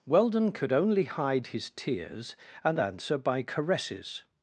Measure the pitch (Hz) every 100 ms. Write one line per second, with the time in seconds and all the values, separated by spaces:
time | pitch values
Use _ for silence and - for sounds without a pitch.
0 | - 165 233 220 220 - 135 127 208 202
1 | 180 - 139 135 123 113 - - - 104
2 | 82 110 127 - - - 151 160 98 95
3 | - 143 135 131 123 - 151 185 - 98
4 | - - _ _